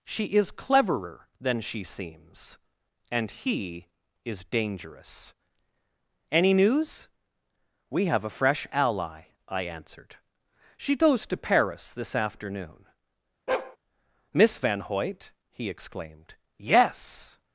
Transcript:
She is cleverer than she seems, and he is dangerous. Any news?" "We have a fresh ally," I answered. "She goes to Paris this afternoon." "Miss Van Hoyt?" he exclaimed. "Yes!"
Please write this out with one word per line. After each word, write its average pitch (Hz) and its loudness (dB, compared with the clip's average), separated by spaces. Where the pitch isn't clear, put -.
She - -4
is 208 4
cleverer 160 2
than 123 0
she 107 -6
seems, 80 -10
and 113 0
he 95 -6
is 107 -6
dangerous. 98 -6
Any 180 4
news?" 233 2
"We 170 0
have 120 2
a 107 -4
fresh 135 2
ally," 95 0
I 95 -2
answered. - -10
"She - 0
goes - 4
to 151 -2
Paris 110 2
this 120 -6
afternoon." 101 -4
"Miss 202 6
Van 104 0
Hoyt?" 107 -4
he 113 -6
exclaimed. 80 -10
"Yes!" - 0